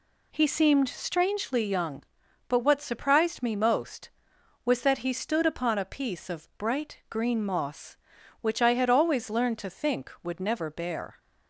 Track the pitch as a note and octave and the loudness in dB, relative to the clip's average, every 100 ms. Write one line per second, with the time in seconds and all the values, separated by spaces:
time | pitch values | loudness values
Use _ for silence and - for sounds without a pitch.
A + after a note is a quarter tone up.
0 | _ _ _ - D4+ - D#4 C#4+ C4+ - | _ _ _ 0 0 4 4 6 2 -4
1 | - F4+ F#4 G#4 - B3 G#3 F#3+ E3 C#3 | -4 0 0 0 -2 -2 0 0 -2 -6
2 | _ _ _ _ _ B3 A#3+ C#4+ - A#3 | _ _ _ _ _ 2 4 2 0 -4
3 | C#4 C#4+ E4+ - A#3+ G#3 A3 F3+ A#2+ - | 2 4 2 -2 -4 0 2 2 -2 -14
4 | - _ _ _ _ _ - A#3+ C#4 C4+ | -20 _ _ _ _ _ 0 2 2 2
5 | B3+ B3 - D#4 D#4+ D#4+ B3 G#3+ F#3+ - | -2 -4 -2 0 0 0 -2 -2 -4 -6
6 | C4 F3 - E3 _ _ G#3+ C#4 D4 - | -4 -4 -6 -8 _ _ -2 -2 -4 -14
7 | _ A3 A#3+ A3+ G3+ F3+ C#3+ - - - | _ -4 0 0 0 -2 -2 -8 -20 -20
8 | _ - - _ A3 - A#3+ A#3+ B3 B3+ | _ -20 -20 _ -4 2 2 4 4 4
9 | E4+ C4 - A3 B3 A3 F#3+ - D4+ F#3+ | 4 0 0 0 0 -2 -8 -4 -2 -2
10 | - - F3 E3 F#3+ A3+ D#3+ D3+ E3+ D#3 | -6 -10 -8 -4 -4 -2 -4 -4 -6 -6
11 | - - _ _ | -8 -14 _ _